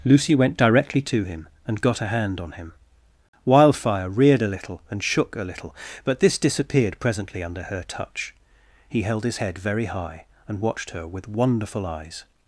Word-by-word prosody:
Lucy 140 +4 +6
went 130 -2 +4
directly 135 +4 +5
to 125 -7 -1
him 80 -3 -11 0.2
and 110 -2 -4
got 120 -3 +1
a 115 - -3
hand 105 -4 -2
on 85 -4 -10
him. 85 -1 -15 0.7
Wildfire 130 -9 +5
reared 135 +5 +6
a 110 - +2
little 95 -3 -9
and 100 -2 -7
shook - - 0
a - - -5
little, - - -12 0.3
but 135 -1 -1
this 195 - +5
disappeared 140 - +1
presently 105 -6 -4
under 85 +2 -9
her - - -7
touch. - - -8 0.6
He - - -1
held 110 +1 -3
his 120 -2 -2
head 95 -4 -5
very 105 +3 -2
high 85 -6 -9 0.2
and 105 -2 -7
watched 115 0 -3
her 85 -2 -10
with 95 +4 -12
wonderful 110 -3 -1
eyes. 80 -1 -10
105 Hz, 185 wpm, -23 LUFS, 95-130 Hz, 0.7 s, Lucy